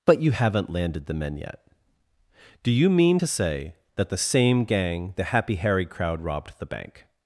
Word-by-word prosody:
"But 170 -3 +7
you 160 -1 +3
haven't 105 -6 0
landed 85 -4 -4
the 80 - -6
men 75 -2 -6
yet. 75 - -14 1.0
Do 120 - +1
you 145 +10 +5
mean 175 -1 +5
to 180 -1 +1
say 80 - -3 0.2
that - - -3
the - - -3
same 125 -3 +3
gang 90 -3 -2
the 95 - -2
Happy 115 -2 0
Harry 95 -1 0
crowd 80 -1 -5
robbed 75 -4 -8
the - - -10
bank?" - - -13
95 Hz, 190 wpm, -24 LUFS, 80-125 Hz, 1.0 s, But